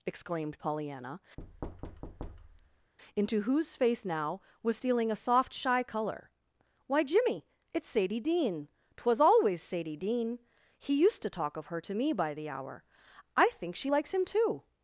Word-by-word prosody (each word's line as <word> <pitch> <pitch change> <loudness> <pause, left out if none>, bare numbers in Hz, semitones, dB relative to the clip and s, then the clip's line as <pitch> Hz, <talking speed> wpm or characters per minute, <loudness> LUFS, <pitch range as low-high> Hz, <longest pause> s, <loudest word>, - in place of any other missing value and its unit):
exclaimed 165 -4 -5
Pollyanna, 145 -4 -6 2.0
into 210 +1 +1
whose 290 +7 +1
face 235 -3 +2
now 160 +1 -3 0.2
was 230 -1 +1
stealing 235 -1 +1
a 215 - -1
soft, 250 +4 +3
shy 250 -1 +2
color. 220 -2 -5 0.6
"Why, 295 +4 +3
Jimmy, 440 - +2 0.3
it's 330 -2 -3
Sadie 205 +5 0
Dean. 240 - 0 0.3
'Twas 240 +2 +1
always 310 - +7
Sadie 165 -4 -4
Dean. 230 +6 -2 0.4
He 280 +1 0
used 410 +6 +4
to - - -2
talk 150 - -4
of 155 -2 -9
her 170 +1 -5
to 195 +4 -7
me 265 +8 +1
by 165 - -1
the 155 +1 -9
hour. 135 -1 -9 0.5
I - - +8
think 175 - -9
she 275 - -2
likes 290 +3 +1
him, 375 -1 +2
too." 430 +4 0
225 Hz, 155 wpm, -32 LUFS, -, 2.0 s, I